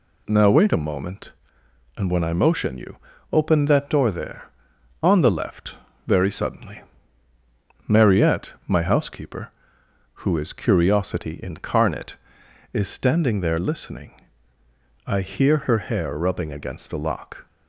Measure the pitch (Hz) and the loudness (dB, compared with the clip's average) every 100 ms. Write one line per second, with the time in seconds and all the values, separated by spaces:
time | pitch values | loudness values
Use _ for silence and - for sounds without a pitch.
0 | _ _ - 107 104 123 208 87 76 73 | _ _ 0 4 6 6 4 0 -2 -6
1 | 82 101 - _ _ _ _ _ _ - | -8 -10 -16 _ _ _ _ _ _ -6
2 | 95 87 82 85 135 170 - 64 - - | -2 0 0 2 2 2 -4 -6 -12 -16
3 | - - _ 156 151 156 143 143 - 147 | -20 -20 _ -2 2 0 4 2 2 0
4 | 123 85 - - - _ _ _ _ _ | 2 -2 -8 -10 -20 _ _ _ _ _
5 | 170 196 135 82 - - - - _ _ | 2 4 4 2 -6 -10 -18 -18 _ _
6 | - 95 98 - - - 95 104 - _ | 0 2 2 0 -4 -6 -16 -16 -20 _
7 | _ _ _ _ _ _ _ _ - 107 | _ _ _ _ _ _ _ _ 2 4
8 | 107 95 156 92 - - - 92 85 123 | 6 6 4 0 -6 -18 -2 0 2 0
9 | - - 78 - 104 _ _ _ _ _ | -2 -12 -12 -10 -12 _ _ _ _ _
10 | _ - 101 82 78 - - 92 87 104 | _ -6 -2 0 -2 -4 2 4 4 2
11 | 98 85 - 82 90 90 - 117 110 78 | 0 -6 -6 -8 -10 -10 -2 2 2 -2
12 | - - _ _ _ _ _ 113 98 - | -10 -14 _ _ _ _ _ -4 -2 0
13 | 127 165 143 104 87 82 101 160 - - | 0 0 0 0 0 0 -2 -4 -8 -10
14 | 73 - _ _ _ _ _ _ _ _ | -14 -20 _ _ _ _ _ _ _ _
15 | - 101 95 - 139 151 - 113 - 107 | -4 -4 -4 0 2 2 0 -2 0 -4
16 | 78 76 90 90 78 73 65 67 - 78 | -4 -2 -2 -2 -6 -6 -8 -8 -6 -4
17 | 78 65 - - - _ | -4 -6 -10 -18 -20 _